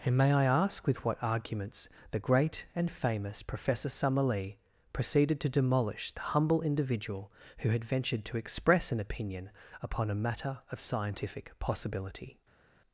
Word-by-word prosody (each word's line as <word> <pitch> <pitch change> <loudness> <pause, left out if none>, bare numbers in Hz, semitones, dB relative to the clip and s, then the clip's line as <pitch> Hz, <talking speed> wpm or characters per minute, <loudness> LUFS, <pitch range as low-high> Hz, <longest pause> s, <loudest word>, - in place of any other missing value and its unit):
And 125 -2 +2
may 135 +1 +6
I 140 -1 +5
ask 140 +11 +2
with 130 -3 0
what 115 - -1
arguments 110 -3 -3 0.2
the 110 - -3
great 130 +8 +2
and 170 0 -1
famous 105 -8 -3
Professor 135 +1 +1
Summerlee 130 -8 +2 0.4
proceeded 145 -1 +4
to 145 - 0
demolish 130 -5 +1
the - - -11
humble 155 +2 +2
individual 120 -10 -2 0.3
who - - 0
had 115 +1 0
ventured 125 -2 -1
to 115 - -4
express 165 +8 +4
an 115 - -1
opinion 100 -2 -7 0.3
upon 110 -2 -3
a 100 - -2
matter 120 +4 -4
of - - -7
scientific 105 -2 -3
possibility? 95 0 -4
125 Hz, 150 wpm, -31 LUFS, 105-140 Hz, 0.4 s, may